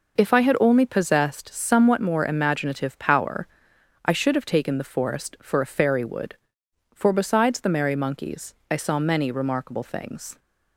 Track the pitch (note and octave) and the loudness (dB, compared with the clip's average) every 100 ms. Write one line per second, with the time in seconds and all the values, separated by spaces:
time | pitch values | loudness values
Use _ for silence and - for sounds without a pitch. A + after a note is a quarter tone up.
0 | _ - G3+ B3 B3 C#4 A#3 A#3+ C4 G3 | _ 0 4 4 4 4 4 4 2 0
1 | F3 D3+ D3 - - - - A#3 A#3+ A#3+ | 2 2 0 -4 -16 -10 2 4 4 4
2 | F#3 D#3+ D3+ D3+ D3 D3 D3 C3+ C3+ _ | 0 -2 -2 0 0 0 -4 -4 -8 _
3 | - C#3+ F#2+ - - _ _ _ _ _ | 2 2 2 -8 -12 _ _ _ _ _
4 | - E3+ C#4+ C#4+ - E3 C#3+ C3+ C#3 - | -2 0 0 0 0 0 0 -4 -4 -4
5 | B2+ C3+ - - - D3 C3+ - D3 C3 | -4 -6 -12 -16 -4 -2 -2 0 2 2
6 | A#2 - - - _ _ _ _ _ _ | -2 -8 -10 -14 _ _ _ _ _ _
7 | G3+ G3 F#3 A3 A#3+ B3 G3+ D#3+ C#3+ C#3 | 2 2 2 2 2 0 -2 0 0 -2
8 | C3+ C#3+ - - - _ _ D#3 - D3 | -4 -6 -10 -12 -16 _ _ -4 -2 -2
9 | D3+ D#3+ C3+ B2+ C3+ B2+ - B2 - - | 0 0 -2 -4 -4 -4 -6 -10 -8 -10
10 | - - - - _ _ _ | -10 -14 -16 -18 _ _ _